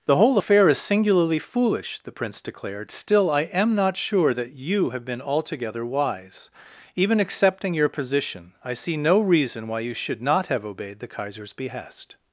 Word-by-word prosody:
"The 140 - +6
whole 225 - +5
affair 205 0 +6
is - - +4
singularly 190 -6 +3
foolish," 245 +5 -2
the - - -14
Prince - - -5
declared, 100 +1 -9
"Still, 205 -3 +2
I 145 0 +2
am 200 +7 +1
not 190 -2 +1
sure 185 -11 +2
that 125 +1 -6
you 155 +4 -1
have 125 -1 -8
been 125 -1 -6
altogether 135 -6 -4
wise. 120 -8 -4 0.4
Even 205 +4 +3
accepting 190 -1 +1
your 150 -1 +3
position, 130 - -4
I 125 - -6
see 155 +6 -2
no 165 +8 +4
reason 145 - +1
why 115 0 -4
you 120 +1 -5
should 110 - -3
not 150 +8 +1
have 125 -7 -2
obeyed 100 0 -10
the - - -10
Kaiser's 105 0 -10
behest. 130 -1 -10
145 Hz, 180 wpm, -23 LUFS, 120-190 Hz, 0.4 s, The